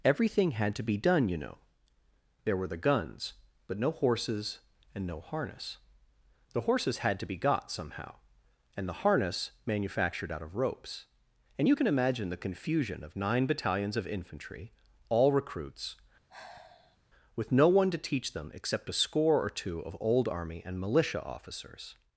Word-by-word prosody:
"Everything 210 -6 +4
had 105 -4 -1
to - - -4
be 110 -2 0
done, 135 - +4
you 90 - -2
know. 75 - -10 0.8
There - - +1
were 95 0 -2
the 85 - -6
guns, 85 - 0 0.3
but 95 - -5
no 130 +8 +2
horses 115 -7 0 0.4
and 95 - -4
no 85 -3 -7
harness. - - -7 0.8
The - - 0
horses - - +1
had - - +1
to - - -5
be - - -5
got - - +1
somehow, - - -8 0.6
and 100 -2 -4
the 90 - -7
harness 195 - +3
manufactured 105 -3 -1
out 75 - -6
of 80 +4 -12
ropes; 130 +3 -3 0.5
and - - +4
you 285 - +8
can 285 -3 +3
imagine 125 - +2
the 90 +2 -7
confusion 100 - -2
of 75 - -17
nine 115 +7 +2
battalions 100 -9 0
of 115 -5 -1
infantry, 85 -6 -9 0.4
all 125 +5 +6
recruits, 90 - -3 1.4
with 115 +1 -5
no 140 +5 +9
one 190 +1 +7
to 165 - -2
teach 140 -5 -2
them - - -8
except - - -3
a - - -5
score 155 0 +4
or 105 - -1
two 85 -5 -5
of 80 - -10
old 120 +2 +3
army 85 -4 -5
and 90 +1 -7
militia 120 - +2
officers. - - -11
110 Hz, 165 wpm, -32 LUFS, 90-140 Hz, 1.4 s, no